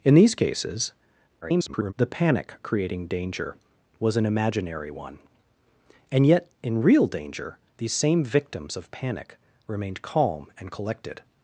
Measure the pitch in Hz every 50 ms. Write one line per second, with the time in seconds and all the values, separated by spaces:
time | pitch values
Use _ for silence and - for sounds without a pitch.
0 | _ 139 139 160 208 233 - - - 73 - - - - 87 113 - - _ _
1 | _ _ _ _ _ _ _ _ 82 - 170 180 - - - - 104 95 98 -
2 | 120 - - - 170 165 135 104 - - - - - - 117 104 92 90 95 90
3 | 87 87 92 90 90 92 87 - 80 71 - _ _ _ _ _ _ _ _ _
4 | 110 110 104 117 110 107 107 110 110 113 107 110 90 85 82 78 76 73 73 71
5 | 73 - 71 - _ _ _ _ _ _ _ _ _ _ _ _ _ _ _ _
6 | _ _ 135 135 139 143 165 175 - _ _ _ - 123 113 113 117 175 277 311
7 | 180 98 - 82 76 73 71 - - - - _ _ _ _ - 117 113 - -
8 | - 151 165 170 147 113 - 143 - _ - 90 71 - - 95 87 _ - -
9 | - 127 110 73 - - - _ _ _ _ _ _ - 110 101 104 98 92 -
10 | - - - 156 143 107 80 76 69 - _ - 95 90 - - 101 107 113 -
11 | - 71 67 - _ _ _ _